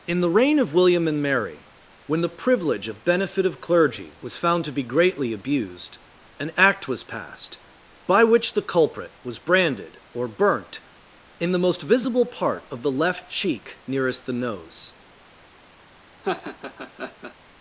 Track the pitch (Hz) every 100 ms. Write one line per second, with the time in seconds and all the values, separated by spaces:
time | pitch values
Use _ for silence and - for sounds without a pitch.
0 | - 175 175 185 269 302 185 160 180 175
1 | 160 151 143 135 98 76 - - - -
2 | - 160 170 - - 247 165 107 101 104
3 | - 180 196 - 185 147 - 175 151 107
4 | 80 - 120 - 170 175 151 135 120 135
5 | 180 165 123 107 120 143 98 87 - -
6 | - - - - 147 170 196 - - 120
7 | - 113 78 - - - - - - -
8 | - 196 233 226 - 208 - 175 143 -
9 | 87 - 123 117 - 185 170 107 82 -
10 | - 120 123 107 202 131 87 - - -
11 | - - - - 175 180 180 175 147 247
12 | 247 240 240 - 165 98 - 127 135 131
13 | 170 180 - - 190 107 - - - 135
14 | 131 123 - 123 123 98 80 - - -
15 | - - - - - - - - - -
16 | - - - - - - 131 - 131 -
17 | - - - - - -